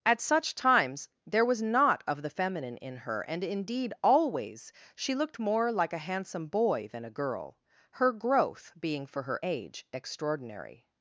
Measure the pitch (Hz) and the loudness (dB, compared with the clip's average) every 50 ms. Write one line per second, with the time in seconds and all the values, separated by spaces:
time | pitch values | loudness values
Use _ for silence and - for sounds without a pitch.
0 | _ 220 233 226 - - 302 320 311 - - - - 262 254 220 147 127 135 147 | _ 4 2 2 2 2 2 2 2 -2 -8 2 4 6 6 6 4 2 -2 -8
1 | - _ _ _ _ - - 220 226 240 247 214 220 220 226 254 285 269 165 - | -12 _ _ _ _ 0 2 2 4 4 2 0 0 2 4 4 4 4 4 0
2 | - - 147 143 147 147 _ - 185 190 190 165 135 123 120 - - 131 127 123 | 0 -4 -4 -2 -4 -6 _ 0 -2 0 0 -2 -4 -6 -8 -8 -10 -12 -12 -10
3 | - 117 113 104 - - 160 175 190 170 202 196 196 180 240 254 254 220 - _ | -6 -4 -4 -4 -2 -4 -4 -4 -2 -2 -2 -4 -4 -4 -4 -4 -4 -4 -4 _
4 | - 202 254 311 330 269 175 135 107 104 104 117 - - _ - - - _ - | 4 6 6 6 4 2 0 -2 -4 -6 -10 -14 -18 -20 _ -20 -20 -20 _ -6
5 | - - 262 262 302 302 - - 226 202 214 226 240 240 233 202 170 165 - 160 | -4 -2 0 0 0 -2 -2 -4 0 2 2 2 2 2 2 0 0 0 0 -6
6 | 147 175 185 190 185 - - 170 160 151 - 208 233 220 156 117 101 107 - 117 | -4 -4 -4 -4 -4 -6 -8 -8 -6 -2 0 2 2 2 2 0 -2 -6 -8 -10
7 | 117 117 110 - 143 135 117 92 76 67 _ _ _ _ _ _ _ _ _ - | -10 -8 -6 -4 -2 -2 -2 -4 -6 -10 _ _ _ _ _ _ _ _ _ 2
8 | 254 254 233 214 220 240 277 262 170 - 110 - - - _ 165 170 160 151 143 | 2 2 2 0 0 2 4 4 4 2 -2 -10 -20 -20 _ -6 -4 -2 -2 -2
9 | 139 - - 143 127 135 123 - - 185 170 123 95 71 - - - _ - 131 | -6 -6 -6 -6 -4 -2 -4 -4 -2 -2 -4 -4 -6 -10 -14 -18 -16 _ -10 -10
10 | - - - - 156 151 151 147 127 113 107 95 67 55 - - _ _ _ _ | -10 -10 -8 -4 -2 -2 -2 -4 -6 -12 -12 -12 -12 -14 -16 -20 _ _ _ _